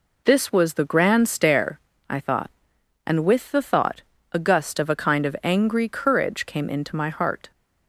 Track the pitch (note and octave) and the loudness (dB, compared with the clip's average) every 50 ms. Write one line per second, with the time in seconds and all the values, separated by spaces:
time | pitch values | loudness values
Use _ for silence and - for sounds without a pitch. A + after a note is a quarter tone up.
0 | _ _ _ _ _ - C4+ C4+ - - - F#3 E3+ D#3+ - - D3 - - D#3+ | _ _ _ _ _ 4 4 4 2 0 2 2 2 2 0 -4 -4 0 2 4
1 | F3 G3 A3 A#3 A#3 - - - - D#3 D3 B2 F#2 - D#3 _ _ _ _ _ | 4 4 4 2 2 0 0 2 2 4 4 2 0 -2 -8 _ _ _ _ _
2 | _ _ C#3 C#3 - - C3 - - - _ _ _ _ _ _ _ _ _ _ | _ _ -8 -6 -2 -2 -2 -2 -4 -8 _ _ _ _ _ _ _ _ _ _
3 | _ - D#3+ D#3+ D#3+ F3+ A3+ B3+ - - - C#4+ - - - D3+ - - - - | _ -2 -2 0 2 2 0 0 0 -2 -4 -4 -2 0 0 0 0 -2 -4 -8
4 | _ _ _ _ _ _ - E3+ D#3+ F#3+ F#3 D#3+ D3+ - - - D3+ D3+ D3+ - | _ _ _ _ _ _ -6 -4 2 2 2 2 2 -2 -4 -4 -2 -2 -2 -2
5 | - D#3+ D3 D3 C#3+ C#3+ C#3+ - - F3 F3+ G3 G#3+ A3 A3+ A#3 A3+ G#3+ - - | 0 0 0 0 0 -2 -4 -4 -2 -2 0 0 0 0 0 -2 -4 -4 -6 -4
6 | - C#4 C4 F3 D3+ D#3 G#3+ - - - - D3+ D3 - C#3 C#3+ D3 - - D#3 | -2 0 2 2 0 -2 -4 -8 -12 -8 -6 -6 -6 -4 -4 -6 -6 -6 -6 -6
7 | D3+ D#3 D#3 - F3 D3 - _ - - _ _ _ _ _ _ _ | -6 -6 -4 -4 -4 -4 -4 _ -14 -20 _ _ _ _ _ _ _